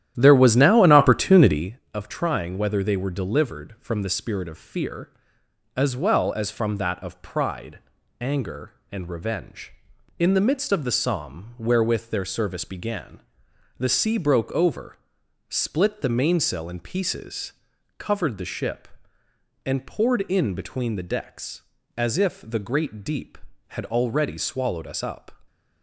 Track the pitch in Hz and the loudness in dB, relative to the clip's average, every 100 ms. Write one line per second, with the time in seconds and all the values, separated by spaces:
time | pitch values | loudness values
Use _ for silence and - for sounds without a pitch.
0 | _ - 135 135 127 113 147 233 175 147 | _ 6 8 10 8 8 6 8 8 8
1 | 135 120 - 185 113 73 90 117 _ 107 | 8 4 6 8 8 4 -4 -10 _ -10
2 | - - 170 127 87 92 104 101 98 98 | -10 -4 -2 -2 -4 -4 -2 0 0 0
3 | 95 90 95 127 135 76 76 - - 110 | -2 -4 0 0 0 -4 -14 -18 -4 -4
4 | 98 - - 101 85 78 - 180 147 87 | -2 -4 -4 -4 -6 -10 -10 -6 -6 -8
5 | 139 _ _ _ _ _ _ - 139 123 | -14 _ _ _ _ _ _ -2 -2 0
6 | 185 170 95 107 104 - 107 104 90 90 | 0 2 0 -2 -6 -4 -4 -2 -4 -4
7 | 92 - - 156 127 67 64 78 _ _ | -8 -12 -8 -4 -4 -6 -14 -20 _ _
8 | _ _ 123 143 95 71 85 _ _ 98 | _ _ -4 -4 -4 -10 -16 _ _ -10
9 | 87 85 104 101 55 - - - _ - | -8 -6 -6 -6 -10 -18 -20 -20 _ -20
10 | _ _ 175 196 214 277 - 180 127 - | _ _ 0 2 2 0 -2 -2 -2 -2
11 | 127 92 73 71 110 120 110 120 113 113 | -2 -4 -6 -14 -16 -6 2 2 4 0
12 | - 107 92 - 104 90 - 92 110 113 | -2 -6 -4 -4 -4 -4 -8 -8 -6 -8
13 | 53 - _ _ _ _ _ _ 127 - | -12 -20 _ _ _ _ _ _ -2 -2
14 | 220 220 147 127 - 151 175 - 57 - | -2 0 2 2 2 0 0 -2 -14 -20
15 | _ _ _ _ _ - - 143 208 - | _ _ _ _ _ -8 -4 0 0 0
16 | 127 117 147 175 - 85 82 90 - 180 | -2 0 2 0 0 -4 -8 -10 -6 -6
17 | - - - - - _ _ _ _ _ | -6 -8 -10 -12 -14 _ _ _ _ _
18 | - 208 156 98 90 - 120 - - - | -4 -2 -2 -4 -8 -6 -6 -6 -16 -20
19 | _ _ _ _ _ _ - 135 - - | _ _ _ _ _ _ -4 -4 -4 -2
20 | 240 247 - 190 120 90 - 139 120 101 | 0 0 0 0 0 -4 -6 -4 -4 -4
21 | 90 117 - - - - _ _ _ - | -4 -6 -8 -16 -16 -16 _ _ _ -6
22 | 120 127 196 - 110 113 101 143 160 107 | -4 0 -2 -2 -6 -6 -2 -2 -2 -6
23 | 101 151 - - - - _ - - 117 | -6 -6 -8 -16 -18 -18 _ -10 -4 -2
24 | 123 131 139 80 - 131 127 85 73 - | 0 0 -2 -4 -6 -4 -4 -4 -8 -8
25 | 123 - - - - _ _ _ | -8 -10 -16 -20 -20 _ _ _